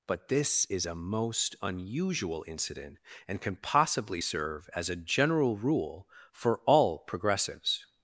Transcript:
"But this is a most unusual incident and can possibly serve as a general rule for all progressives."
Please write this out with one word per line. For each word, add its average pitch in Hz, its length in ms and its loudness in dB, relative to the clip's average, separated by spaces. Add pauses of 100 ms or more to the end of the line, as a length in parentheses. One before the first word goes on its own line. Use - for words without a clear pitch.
"But 90 200 -2
this 143 420 2
is 90 160 0
a 82 100 -4
most 110 640 -2
unusual 98 840 -2
incident 73 500 -6 (300)
and 98 140 -6
can 95 140 -4
possibly 107 680 0
serve 78 540 -4
as 87 160 -4
a 90 60 -2
general 131 640 2
rule 98 500 -2 (240)
for - 340 0
all 127 340 6
progressives." - 880 0 (160)